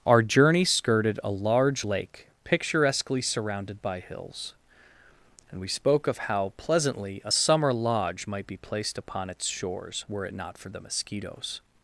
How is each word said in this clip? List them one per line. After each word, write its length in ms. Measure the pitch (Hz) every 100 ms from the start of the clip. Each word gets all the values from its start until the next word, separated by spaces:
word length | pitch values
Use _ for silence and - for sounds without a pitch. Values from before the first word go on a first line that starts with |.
Our 200 | - 117
journey 420 | 113 131 147 170
skirted 540 | 180 - - 110 110 104
a 60 | 104
large 560 | 98 104 120 139 131
lake 440 | 104 95 95 - - _
picturesquely 760 | - 170 - 160 143 135 - 131
surrounded 600 | - - 107 101 98 104
by 180 | 101 92
hills, 540 | - 90 90 - - _ _ _ - - - _ _ - _
and 80 | 95
we 80 | 95
spoke 400 | - 139 147 -
of 220 | 123 -
how 240 | 101 98
pleasantly 640 | - - - 143 - 101 98
a 80 | 104
summer 420 | 101 - 156 143
lodge 540 | 120 117 113 87 90 -
might 180 | 101
be 120 | 98 95
placed 420 | - 107 107 -
upon 320 | - 98 92
its 160 | 90 -
shores 580 | - 92 95 90 - -
were 200 | 101 95
it 80 |
not 240 | 98 87 -
for 100 | 98
the 120 | -
mosquitoes. 840 | - - - 104 92 - - - _ _